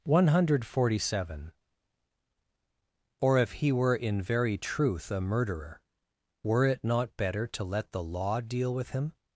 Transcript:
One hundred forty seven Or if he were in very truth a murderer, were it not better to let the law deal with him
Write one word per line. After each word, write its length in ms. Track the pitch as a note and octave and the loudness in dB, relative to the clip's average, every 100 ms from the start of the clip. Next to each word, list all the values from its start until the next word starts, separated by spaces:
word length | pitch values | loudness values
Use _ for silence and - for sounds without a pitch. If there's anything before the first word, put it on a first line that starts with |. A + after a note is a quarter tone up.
One 260 | - D#3+ F3 | 4 4 6
hundred 360 | E3 E3+ C#3+ | 4 4 2
forty 440 | A2+ C3+ A#2+ A2 - | 0 0 2 2 0
seven 440 | G#2 E2+ D2+ D#2 _ _ _ _ _ _ _ _ _ _ _ _ _ _ _ _ _ | -2 -4 -10 -12 _ _ _ _ _ _ _ _ _ _ _ _ _ _ _ _ _
Or 180 | C3+ C3 | 4 4
if 140 | A#2 | 2
he 200 | - D3 | 0 0
were 240 | B2+ B2+ | 2 2
in 240 | B2 A2+ G2+ | 2 0 -2
very 380 | F#2 A#2 A#2+ G2+ | 0 0 0 -2
truth 540 | - - C#3+ E2+ - | -4 0 0 0 -4
a 100 | G2 | -4
murderer, 640 | F#2 A2+ A2+ E2 D2+ - _ _ _ _ _ _ | 0 0 -2 -4 -10 -16 _ _ _ _ _ _
were 240 | G#2+ A#2 | 0 2
it 180 | C3+ C3 | 2 2
not 340 | A2+ A#2+ B2 - | 0 0 -2 -2
better 280 | G2 G2 | -2 -2
to 180 | A2+ - | -6 -6
let 280 | F#2+ G2+ - | -4 -4 -4
the 100 | F#2+ | -6
law 400 | E2+ F2 G2 A2+ | -6 -4 -2 -4
deal 320 | A#2 B2 B2+ | -4 -4 -2
with 160 | B2+ B2 | -4 -4
him 220 | C3 D3+ _ _ | -4 -4 _ _